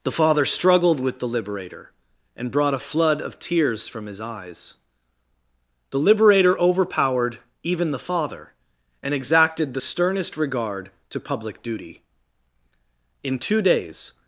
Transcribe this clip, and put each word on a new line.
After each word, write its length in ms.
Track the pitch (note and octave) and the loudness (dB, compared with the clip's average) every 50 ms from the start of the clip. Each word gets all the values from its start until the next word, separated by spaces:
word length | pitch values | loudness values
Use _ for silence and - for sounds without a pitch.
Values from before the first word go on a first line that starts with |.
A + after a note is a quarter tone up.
| _ | _
The 80 | C3+ | -4
father 340 | - - D#3+ D#3+ D3+ D3 C#3 | 0 2 2 4 4 2 2
struggled 540 | - - - - F#3 F3+ F3+ E3+ F3 D#3+ C3+ | 0 0 2 4 4 4 6 4 2 2 2
with 200 | B2+ C3 B2 - | -2 -4 -2 -4
the 80 | B2+ | -6
liberator, 640 | A#2+ A#2+ A#2 G2+ G2+ G2+ G2 F#2+ F2+ E2+ E2+ E2+ - _ _ _ _ _ _ _ _ _ | -4 -4 -4 -4 -4 -8 -8 -8 -10 -14 -16 -18 -20 _ _ _ _ _ _ _ _ _
and 140 | - B2 B2 | -8 -8 -2
brought 240 | G#2+ C#3+ D3 C#3+ C#3+ | 0 0 0 0 0
a 60 | - | -2
flood 420 | - - - D#3 E3 D#3 D3+ C#3+ | -6 -6 -2 0 2 2 2 0
of 160 | - - - | -2 -10 -8
tears 500 | _ - - F3 E3+ D#3 B2+ A2+ G#2 - | _ -4 0 2 2 2 2 0 -2 -6
from 200 | - - A2+ G#2+ | -6 -8 -10 -10
his 120 | G#2 G2+ G2 | -10 -10 -10
eyes. 540 | A2 A#2 A2+ G2+ F#2 F2+ E2+ - - - - _ _ _ _ _ _ _ _ _ _ _ _ _ _ _ _ _ _ _ _ _ _ _ | -10 -10 -10 -12 -12 -14 -14 -14 -16 -16 -18 _ _ _ _ _ _ _ _ _ _ _ _ _ _ _ _ _ _ _ _ _ _ _
The 80 | - C#3 | -4 0
liberator 580 | D3+ F#3+ G#3+ G3 A3 G#3+ G3+ G3 F3+ F3+ - | 4 4 4 6 8 6 8 8 6 4 4
overpowered 800 | - F3 F3+ F3+ F3+ F3+ F#3 - D#3 C#3+ C3+ C3 B2+ A#2+ A#2+ A2+ - _ _ _ _ | 4 2 2 4 2 0 0 0 0 0 2 2 0 0 0 -2 -8 _ _ _ _
even 300 | - E3+ F3 D#3+ F3 D#3+ | -4 -4 -2 0 0 -2
the 80 | C#3+ A#2+ | -2 -4
father, 540 | - - F3+ F3 D3+ - - D#2 D2+ - _ _ _ _ _ _ _ _ _ _ - | -4 -2 -2 -2 -2 -4 -6 -12 -16 -20 _ _ _ _ _ _ _ _ _ _ -6
and 100 | C#3 D3 | -4 -4
exacted 600 | C#3 C3 - D#3 E3 D#3+ D#3+ D#3 - D#3+ C#3 B2 | -2 0 4 4 4 4 4 2 -4 -4 -2 -2
the 60 | C3+ | -2
sternest 580 | - - - - F3 F3+ G3 G3 F3+ - - | -2 -2 0 0 0 0 0 -2 -2 -4 -2
regard 540 | D3+ D#3 C#3 C3+ A#2+ A2+ G#2+ G2+ F#2+ F#2 - _ _ _ _ | -2 -4 -2 -2 -2 -2 -2 -4 -8 -10 -12 _ _ _ _
to 100 | - C3 | -10 -8
public 440 | - - C#3+ A2+ G#2+ A2 G2 - - | -4 -4 -6 -4 -4 -8 -10 -8 -8
duty. 400 | A#2 A2+ G2 F2+ E2 - - _ _ _ _ _ _ _ _ _ _ _ _ _ _ _ _ _ _ _ _ _ _ _ _ - | -6 -6 -6 -8 -14 -18 -20 _ _ _ _ _ _ _ _ _ _ _ _ _ _ _ _ _ _ _ _ _ _ _ _ -6
In 140 | C3+ C3+ B2+ | -4 -2 -2
two 220 | - - G#3 A3 | 0 0 0 2
days 520 | F#3 F#3 D#3+ A#2+ F#2 E2 E2 - - - - _ _ | 4 2 2 2 0 -6 -10 -10 -10 -10 -12 _ _